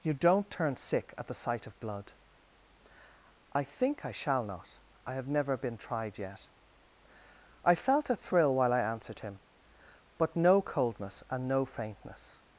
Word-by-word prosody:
"You 155 - +1
don't 180 +8 +4
turn 155 -8 -1
sick - - +2
at - - -9
the - - -6
sight 120 -2 0
of 105 - -16
blood?" 100 -3 -8 1.4
"I 140 0 +2
think 255 - -1
I - - -4
shall 135 -5 +1
not: 95 -5 -11 0.3
I 130 - -6
have 130 0 -5
never 140 -2 +1
been 120 -3 -5
tried 110 -1 -5
yet." 100 -1 -10 1.1
I 175 - +7
felt 270 - +2
a 250 - +3
thrill 170 - +3
while 130 -2 +4
I 125 - +4
answered 115 0 -3
him; 100 -2 -10 0.8
but 160 0 +1
no 180 +4 +7
coldness, 115 - -1
and 130 0 -3
no 135 0 +2
faintness. 110 -5 -8
130 Hz, 160 wpm, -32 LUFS, 110-165 Hz, 1.4 s, I